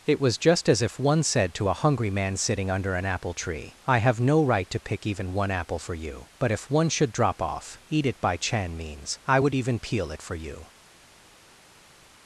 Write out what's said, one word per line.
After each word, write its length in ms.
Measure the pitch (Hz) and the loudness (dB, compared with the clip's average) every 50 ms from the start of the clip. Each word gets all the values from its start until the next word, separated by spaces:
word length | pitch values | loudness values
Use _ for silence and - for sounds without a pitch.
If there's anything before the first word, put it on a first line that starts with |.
| - | 2
It 140 | - 147 131 | 2 2 4
was 200 | 139 127 110 - | 2 0 0 4
just 280 | - 160 170 - - | 4 4 4 6 4
as 140 | - 135 101 | 4 4 4
if 160 | 120 107 - | 2 -2 -2
one 240 | - 131 139 151 165 | 0 2 2 4 4
said 320 | 151 - - 123 98 90 - | 2 2 2 2 2 2 0
to 160 | - 107 | 0 0
a 60 | 98 90 | 0 2
hungry 360 | - - 151 143 120 120 101 | 2 2 2 2 2 0 0
man 280 | 95 101 98 95 98 | 0 0 0 0 -2
sitting 340 | 95 - - 110 95 95 95 | -2 0 0 0 0 0 0
under 220 | 92 95 95 98 92 | -2 0 0 -2 -2
an 120 | 90 92 | -2 -2
apple 280 | 98 92 90 - 92 85 | -2 -4 -4 -4 -6 -6
tree: 420 | - - 90 80 73 - 92 - - - | -6 -6 -6 -6 -8 -10 -14 -18 -8 0
"I 120 | - 127 | 2 2
have 240 | 117 101 131 117 113 | 4 4 2 2 4
no 240 | 123 131 147 160 156 | 2 4 4 4 4
right 240 | 127 117 98 90 - | 4 2 2 0 -2
to 100 | - - | -6 -8
pick 260 | - - 113 - - | -4 -4 -6 -4 -2
even 280 | 107 101 - 98 90 92 | -4 -4 -4 -4 -4 -2
one 180 | 101 98 98 | -2 0 0
apple 260 | 95 90 85 - 90 | 0 -2 -2 -4 -6
for 160 | 82 - - 90 | -6 -6 -8 -8
you, 360 | 80 80 76 67 64 64 - - - | -8 -8 -10 -10 -12 -16 -20 -6 -2
but 140 | 123 117 107 | 0 0 0
if 180 | - - - | -2 -2 0
one 160 | 139 156 165 | 2 2 2
should 240 | 160 - - 156 120 | 2 2 2 0 0
drop 300 | - - 117 98 85 - | 2 0 0 0 2 0
off, 400 | 82 78 71 73 - - - - - - | -4 -4 -4 -8 -10 -14 -18 -18 -8 -2
eat 160 | 156 156 139 | -2 0 0
it 160 | 127 107 - | 0 -2 0
by 160 | - 98 87 | 0 -2 0
chan 400 | - - - - 107 95 87 82 | 0 -2 -2 -2 -2 -2 -4 -6
means; 420 | 82 80 78 73 71 69 - - - - | -8 -10 -10 -12 -12 -10 -10 -10 -8 0
I 140 | - 131 135 | 2 2 4
would 160 | 135 147 135 | 4 2 0
even 240 | 135 117 131 123 107 | 0 0 0 -2 -2
peel 320 | - - 127 107 87 76 | -2 -4 -2 -2 -2 -4
it 100 | 78 - | -8 -12
for 140 | - - 92 | -10 -10 -10
you." 320 | 80 78 71 69 - - - - - - - - - - - - - - - - - - - - - - - - - - - - - - - - - - | -8 -8 -10 -12 -14 -16 -20 -20 -20 -20 -20 -20 -20 -20 -20 -20 -20 -20 -20 -20 -20 -20 -20 -20 -20 -20 -20 -20 -20 -20 -20 -20 -20 -20 -20 -20 -20 -20